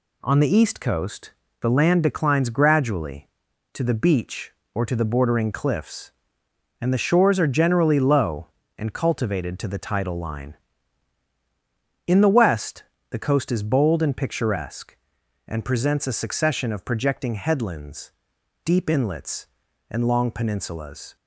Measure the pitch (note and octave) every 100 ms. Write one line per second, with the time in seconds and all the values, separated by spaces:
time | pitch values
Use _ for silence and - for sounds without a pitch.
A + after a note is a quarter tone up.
0 | _ _ B2 C#3+ C#3+ G3+ A3+ - - E2+
1 | F#2+ - - _ _ _ A#2+ B2+ D#3+ F3+
2 | D3+ - D3+ C#3 B2 A#2 D3 D#3 A#2+ F#2+
3 | D2+ C#2 _ _ _ _ _ - A#2+ A2
4 | F3 C#3 - - - _ _ - A#2 A2+
5 | A2 A#2+ B2 A#2 A2 - D3 F2 - -
6 | - _ _ _ _ _ _ _ B2 B2+
7 | - F3 G3 F#3+ D#3 C3 E3 F3+ D#3+ D3
8 | C3 D3 G2 D2 - _ _ - G#2+ -
9 | E3+ D#3+ A2+ F#2+ F2+ F#2 G2+ F#2+ - G2+
10 | F#2 F2 E2+ D2 C#2+ - _ _ _ _
11 | _ _ _ _ _ _ _ _ _ _
12 | - F#3+ G#3 A3 G#3 A2+ - - _ _
13 | _ A2+ - C#3+ - A#2 G#2 C3 D3+ D#3+
14 | D#3 C3+ B2+ - A2+ F#2 C#2+ - - _
15 | _ _ _ _ - A2+ A2 A#2+ C#3 D3
16 | - A#2+ A2 - D#3 C3+ A#2+ G#2 - A#2
17 | C#3 C3 B2 G#2+ D3+ D3+ G#2 D#2+ D2 D2
18 | - _ _ _ _ _ - F3+ F3+ D3+
19 | A2+ D2+ - - - _ _ _ _ A#2+
20 | A#2+ A#2+ B2 - A2+ G2+ - E2 D2 D2
21 | - _